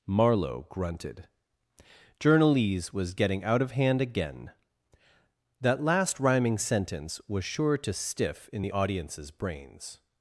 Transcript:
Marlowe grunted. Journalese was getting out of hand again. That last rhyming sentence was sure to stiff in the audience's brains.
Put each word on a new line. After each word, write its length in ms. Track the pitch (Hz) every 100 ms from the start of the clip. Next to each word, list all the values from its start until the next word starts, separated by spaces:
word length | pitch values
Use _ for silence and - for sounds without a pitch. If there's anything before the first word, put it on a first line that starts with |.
Marlowe 600 | - 101 117 113 73 62 71
grunted. 580 | 95 87 82 73 57 - _ _ _ _ _ - - - _
Journalese 760 | 147 160 156 135 107 92 -
was 200 | 98 90
getting 300 | 90 101 95
out 180 | 104 120
of 100 | 131
hand 300 | 120 131 131
again. 500 | 131 110 78 64 - _ _ _ _ _ _ _ _ _ _ _
That 240 | 127 135
last 360 | 151 180 185 -
rhyming 380 | 131 127 120 110
sentence 640 | - 110 95 80 78 - -
was 180 | 98
sure 320 | - - 151 143
to 160 | -
stiff 560 | 92 - - 92 - -
in 120 | 107
the 120 | 98
audience's 600 | 98 98 95 76 - 73
brains. 720 | _ 98 73 67 - - - _ _